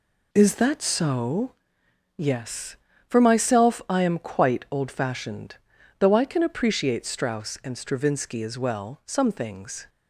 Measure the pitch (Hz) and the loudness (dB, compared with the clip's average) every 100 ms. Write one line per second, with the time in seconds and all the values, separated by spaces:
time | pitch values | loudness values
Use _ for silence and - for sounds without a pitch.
0 | _ _ _ 202 202 - 247 302 - - | _ _ _ 4 4 4 -2 0 -4 -2
1 | 160 127 120 170 254 _ _ _ _ _ | 0 0 -2 -2 -4 _ _ _ _ _
2 | _ - 143 123 113 - - - _ _ | _ -4 -2 -2 -6 -12 -12 -18 _ _
3 | _ 240 240 226 - 240 240 226 - 185 | _ 4 6 4 4 6 6 2 -4 0
4 | 180 170 - - 139 123 - 143 131 - | 0 0 -4 0 2 2 -4 -6 -6 -4
5 | 131 123 - 104 107 - _ _ _ _ | -4 -4 -10 -10 -14 -20 _ _ _ _
6 | 196 214 269 349 330 - 233 - 139 117 | 4 4 2 0 -2 0 -2 0 -2 -2
7 | - - 131 110 107 - 135 120 - 135 | -6 -6 -4 -4 -10 -12 -10 -10 -6 -2
8 | 147 143 - 117 110 123 127 107 101 147 | 0 -2 -6 -6 -6 -4 -4 -4 -8 -14
9 | - - 254 - 113 95 98 - - _ | -6 0 0 0 -8 -8 -14 -14 -16 _